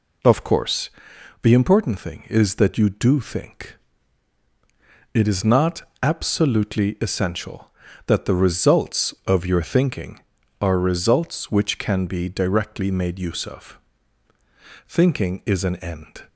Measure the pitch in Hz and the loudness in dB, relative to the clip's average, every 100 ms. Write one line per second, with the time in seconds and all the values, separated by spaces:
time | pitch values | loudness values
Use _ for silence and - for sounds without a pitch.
0 | _ _ 127 110 - 78 - - - - | _ _ 2 2 0 -2 -2 -8 -10 -18
1 | - - - _ 120 123 123 202 214 95 | -20 -20 -20 _ 4 4 6 2 2 -6
2 | 85 78 - 110 101 - 98 - 104 95 | -10 -14 -2 0 0 2 0 2 0 2
3 | 120 143 - 95 - _ - - _ _ | 2 2 -2 -10 -10 _ -20 -20 _ _
4 | _ _ _ _ _ _ _ _ _ _ | _ _ _ _ _ _ _ _ _ _
5 | _ 113 107 92 107 123 160 - - _ | _ 0 2 2 2 2 2 -4 -20 _
6 | 135 165 - - 151 110 104 - 101 - | -4 -2 -6 0 2 2 0 -2 -2 -2
7 | 107 - 92 85 - - - _ - - | -8 -4 -4 -4 -12 -16 -20 _ -20 -14
8 | - 110 - 90 92 87 151 160 - - | 0 0 2 2 2 2 2 2 0 -6
9 | - - - 95 90 87 80 127 135 - | -8 -8 -2 0 2 -2 0 -2 -2 -6
10 | - - _ _ _ _ 98 92 92 90 | -14 -16 _ _ _ _ -2 0 0 0
11 | 95 135 165 - - 104 104 - - 95 | 2 2 0 -12 -2 -2 0 -6 -2 -2
12 | 92 90 90 92 92 104 101 - 98 92 | -2 -4 -6 -2 0 0 -2 -6 -4 -2
13 | 90 92 87 - - 67 - - _ _ | -4 -4 -8 -8 -12 -14 -20 -20 _ _
14 | _ _ _ _ _ _ - - _ - | _ _ _ _ _ _ -20 -20 _ 2
15 | 180 - 92 92 - 95 92 90 87 78 | 2 2 -4 -4 -2 0 0 -4 -8 -12
16 | 78 - - | -14 -20 -20